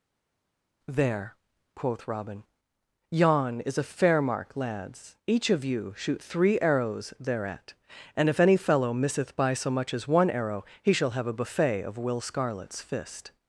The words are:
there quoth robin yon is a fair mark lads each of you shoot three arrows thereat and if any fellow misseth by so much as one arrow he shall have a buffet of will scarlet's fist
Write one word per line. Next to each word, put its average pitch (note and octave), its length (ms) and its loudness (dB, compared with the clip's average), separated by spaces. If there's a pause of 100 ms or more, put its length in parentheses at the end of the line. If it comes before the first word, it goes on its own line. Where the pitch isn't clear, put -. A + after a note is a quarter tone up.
(880)
there B2 480 -2 (400)
quoth A#2+ 320 -4
robin G#2+ 340 -8 (720)
yon D3+ 480 4
is - 180 -4
a C#3+ 60 -2
fair E3 360 4
mark A2+ 360 -2
lads G#2+ 600 -8 (120)
each A3+ 200 2
of D#3 160 2
you A2 320 -4
shoot - 240 -4
three F#3 400 2
arrows A#2+ 600 0
thereat A2+ 540 -6 (420)
and D3+ 120 2
if D#3 120 2
any F#3+ 160 8
fellow C3+ 360 2
misseth C3 440 -2
by C3 180 2
so C3 160 -4
much B2+ 240 -4
as A#2+ 140 -6
one E3+ 240 4
arrow G#2+ 340 -4 (180)
he G3 120 4
shall C#3+ 160 2
have A#2 180 -4
a A#2 60 -4
buffet A#2 480 0
of G#2+ 160 -8
will A#2+ 240 -4
scarlet's A2 580 -6
fist - 520 -10 (160)